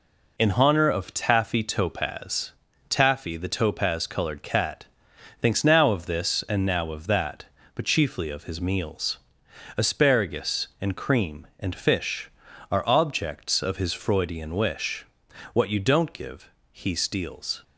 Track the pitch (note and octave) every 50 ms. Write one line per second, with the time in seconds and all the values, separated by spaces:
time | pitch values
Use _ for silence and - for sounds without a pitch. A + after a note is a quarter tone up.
0 | _ _ _ _ _ _ _ - A2+ G#2 F#2 A#2 C3 C#3+ D3+ D#3 D#3 D3+ G2 F#2+
1 | F2+ - _ - - - A#2+ A2+ G#2+ - - A#2 G#2+ - - - F#2+ E2+ - -
2 | - - - - - F#2+ - - - - _ _ _ _ _ _ _ _ - -
3 | C3+ C3+ C3+ - - F2 E2 E2 F2 F2+ - - A#2 G#2 - - G2+ F#2 E2 E2
4 | - - - - F2 D#2+ D2+ D2+ - - - A2 F2+ D#2 - _ - _ _ _
5 | _ _ _ - - - - _ - A#2+ G#2+ - - D3+ D#3 E3 D3+ B2 G#2 F2
6 | E2 - E2+ E2+ F2 - - - - - G#2+ G2 F#2+ F#2+ F2+ F2 E2+ D#2+ D#2 D#2+
7 | D#2+ F#2+ G#2 F#2 E2 D2 - - - _ _ _ - - _ - - - - D#3+
8 | D3+ C3 - - E2 D2+ C#2+ D2+ - - E2 E2 E2+ F2+ G2 F#2+ E2+ D2+ D2 -
9 | - - - - _ _ _ _ _ _ - - - - - - A2 - - -
10 | D3 C#3+ C3 A#2 G#2 E2 D2+ C#2+ - - - - - - _ _ - G2+ F#2+ -
11 | - - C#3 A#2+ G2 D#2+ D2+ D2+ D#2 - _ _ - F#2 F2+ - - D#3 B2+ E2+
12 | - - - - - - _ _ _ - - - - _ G2 G2 - - B2 D3+
13 | E3 D3+ - - - D#2 D2 - - - - - - F#2 F#2+ - F#2+ E2+ - -
14 | - - G#2 F#2+ F2+ E2 E2+ D#2+ D#2 D#2 E2 F#2+ A2 F#2 C#2+ - - - - -
15 | - _ _ _ _ _ - - - - _ A#2 G#2+ F#2+ G#2+ G2+ G2 C3 C#3 D#3+
16 | E3+ - - - C2+ B1+ C2 - - - _ _ _ _ _ - - G2 F2 -
17 | - - - G2 F2 D2 - - - - - - - _ _